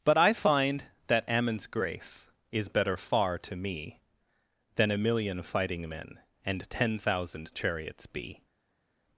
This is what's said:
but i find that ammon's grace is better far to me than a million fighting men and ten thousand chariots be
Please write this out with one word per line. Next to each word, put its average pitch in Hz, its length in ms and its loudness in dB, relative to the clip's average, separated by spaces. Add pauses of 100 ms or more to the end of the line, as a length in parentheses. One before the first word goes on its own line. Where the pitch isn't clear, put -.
but 151 140 6
i 180 160 6
find 139 520 2 (220)
that 117 220 2
ammon's 117 380 0
grace - 640 -6 (220)
is 107 180 -2
better 98 280 2
far 95 420 0
to - 160 -10
me 90 460 -8 (760)
than 107 160 4
a 104 60 2
million 104 460 0
fighting 90 440 -2
men 80 320 -12 (240)
and 95 280 -4
ten 110 260 0
thousand 90 580 -4
chariots 80 520 -6
be - 340 -12 (800)